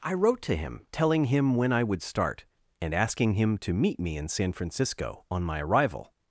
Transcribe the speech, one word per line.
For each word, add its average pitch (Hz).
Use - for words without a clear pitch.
I 165
wrote 220
to -
him, 78
telling 160
him 135
when 123
I 120
would 101
start, -
and 80
asking 107
him 110
to -
meet 139
me 82
in 73
San 92
Francisco -
on 90
my 78
arrival. 95